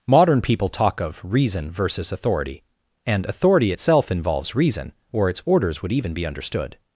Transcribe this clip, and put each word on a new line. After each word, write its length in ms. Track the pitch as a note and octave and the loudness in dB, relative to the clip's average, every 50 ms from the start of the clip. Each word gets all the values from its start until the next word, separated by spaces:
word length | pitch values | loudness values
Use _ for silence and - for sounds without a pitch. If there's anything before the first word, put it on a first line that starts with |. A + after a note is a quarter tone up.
| _ | _
Modern 340 | - C3 D3+ F#3 F3 D3 B2 | 6 6 6 6 6 4 2
people 260 | - - A#2 G2 G2+ | 2 0 0 0 0
talk 320 | F#2 - - A2+ G2+ - - | -4 0 0 0 0 0 -2
of 220 | F2+ D#2 D2 - - | -8 -8 -8 -12 -8
"Reason 460 | F2+ G2+ C3+ C#3+ A2+ F#2+ F2+ D2+ D#2 | -2 0 0 0 0 -2 -4 -6 -6
versus 400 | E2+ G#2 G2 E2+ - - E2+ - | -4 -4 -2 -2 -2 -4 -4 -6
Authority"; 520 | F#2+ - - B2 G2 D2+ C#2+ C#2 C#2 C#2+ _ _ _ _ _ _ _ _ _ | -6 -4 -2 -2 -2 -2 -4 -6 -10 -14 _ _ _ _ _ _ _ _ _
and 200 | - G#2+ G2 F2 | -2 -2 -2 -2
authority 480 | - - - - F3+ G3 E3+ A#2+ G2 | -4 -4 2 4 4 6 6 4 2
itself 400 | F2 - - - D#3+ D3 - - | 0 0 2 4 4 4 2 0
involves 420 | - F2 D#2+ E2+ D#2 C#2+ C#2 - - | -4 -2 -2 -2 -2 -2 -4 -4 -2
reason, 380 | A#2+ E3 D#3 - - C2+ D2+ _ _ _ _ | 0 0 2 0 -2 -6 -10 _ _ _ _
or 160 | - A2 G2+ F#2 | -2 0 0 0
its 140 | F2+ - - | 0 -2 -2
orders 380 | E3+ F#3 F3 A2 E2+ D2+ - | 0 0 2 2 0 -2 -4
would 100 | - F2 | -4 -2
even 220 | A2+ C#3 F2 F2 | -2 -2 -2 -2
be 140 | D#2+ E2+ E2+ | -4 -4 -6
understood. 500 | D#2 D2 C#2 - - - - C#2+ - - _ _ _ _ | -6 -6 -8 -8 -6 -4 -4 -6 -6 -10 _ _ _ _